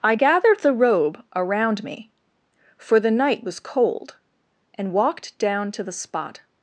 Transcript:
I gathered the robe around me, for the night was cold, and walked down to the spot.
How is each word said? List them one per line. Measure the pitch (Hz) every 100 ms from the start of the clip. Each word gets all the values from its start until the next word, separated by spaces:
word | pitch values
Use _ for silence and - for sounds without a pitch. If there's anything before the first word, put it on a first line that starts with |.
I | 220
gathered | 220 277 349 466 415
the | 285
robe | 240 247 196 151 - _
around | 180 185 202 226 202
me, | 220 - - _ _ _ _ _ _ _
for | - 220
the | 220
night | 226 285 240
was | - -
cold, | - 262 214 - - - _ _ _ _ _
and | - 196
walked | 185 254 320 - _
down | 202 202 202
to | 208
the | 185
spot. | 180 - 165 147 - _ _